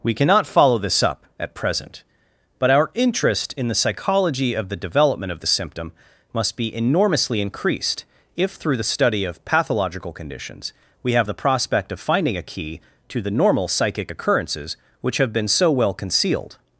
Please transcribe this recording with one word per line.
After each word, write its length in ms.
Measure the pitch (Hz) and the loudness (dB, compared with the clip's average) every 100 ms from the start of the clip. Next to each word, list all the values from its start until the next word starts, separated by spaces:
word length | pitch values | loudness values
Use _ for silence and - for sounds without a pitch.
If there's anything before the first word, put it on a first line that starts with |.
We 100 | 117 | -2
cannot 320 | 110 143 208 - | 2 4 4 4
follow 320 | 175 143 117 | 6 6 6
this 240 | 92 - | 0 0
up 220 | 101 69 _ - | 0 -2 _ -10
at 140 | 82 | -10
present, 500 | - 101 85 - - _ _ _ _ _ _ | -4 -4 -4 -8 -20 _ _ _ _ _ _
but 140 | 127 | 4
our 180 | 139 151 | 4 2
interest 580 | 226 254 233 123 101 - | 0 0 2 2 2 -4
in 140 | - 120 | -4 -2
the 60 | |
psychology 800 | 110 117 101 - 196 180 131 127 | 0 -2 -2 0 2 2 0 -2
of 160 | 104 92 | -2 -4
the 60 | 95 | -6
development 560 | 90 139 147 110 92 | -2 2 4 2 -4
of 80 | 82 | -4
the 60 | - | -2
symptom 460 | - 87 - 82 - _ _ _ | -2 -2 -6 -8 -10 _ _ _
must 240 | 117 110 - | -4 -4 -4
be 180 | 113 | -4
enormously 680 | - 117 160 208 147 - 110 | 0 2 4 2 2 0 -2
increased 640 | 101 - - - - - - _ _ | -2 -2 -4 -2 -4 -6 -10 _ _
if 180 | - 185 | -4 -4
through 260 | - 160 127 | -2 -2 0
the 60 | |
study 420 | 107 - 127 107 92 | -2 2 2 2 -2
of 180 | 85 | -6
pathological 680 | - 160 160 113 92 87 87 | 0 0 2 0 0 -4 -10
conditions 580 | 82 78 65 - - - _ _ _ | -10 -12 -10 -12 -12 -14 _ _ _
we 100 | 123 | 0
have 160 | 120 104 | 0 0
the 80 | |
prospect 580 | 101 143 127 - 110 - | 0 0 0 0 -2 -2
of 80 | 92 | -6
finding 380 | - 175 151 92 | 0 2 2 -2
a 60 | |
key 360 | 78 - 78 80 _ _ _ | -6 -8 -8 -10 _ _ _
to 140 | 127 | -6
the 80 | 98 | -2
normal 360 | 110 202 135 90 | 2 2 2 0
psychic 440 | - 110 101 95 | 0 -2 -2 -8
occurrences 680 | 80 - 170 85 76 73 - _ _ | -4 0 0 -2 -8 -8 -12 _ _
which 160 | 127 - | -4 0
have 160 | 127 | 0
been 160 | 113 107 | 0 -2
so 220 | - 175 | 2 2
well 240 | 131 107 | 4 0
concealed. 640 | 95 95 - 196 98 - - _ | 0 -4 -2 0 -2 -6 -20 _